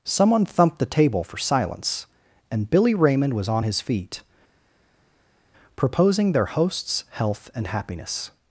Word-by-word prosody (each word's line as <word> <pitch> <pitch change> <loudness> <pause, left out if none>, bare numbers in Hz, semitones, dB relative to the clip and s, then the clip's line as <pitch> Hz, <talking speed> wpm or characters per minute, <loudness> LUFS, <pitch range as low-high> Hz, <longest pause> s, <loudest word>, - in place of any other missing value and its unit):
Someone 205 0 +3
thumped 170 -2 +3
the - - 0
table 145 - +2
for - - -16
silence, - - -1 0.4
and 110 -1 -4
Billy 220 +6 +5
Raymond 140 - +3
was 100 -3 -3
on 110 0 0
his 110 -3 -1
feet, 100 -8 -6 1.5
proposing 185 - +2
their - - +2
host's 165 +3 -1
health 105 -2 -4
and 110 -4 -5
happiness. 100 -4 -6
135 Hz, 135 wpm, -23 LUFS, 105-175 Hz, 1.5 s, Billy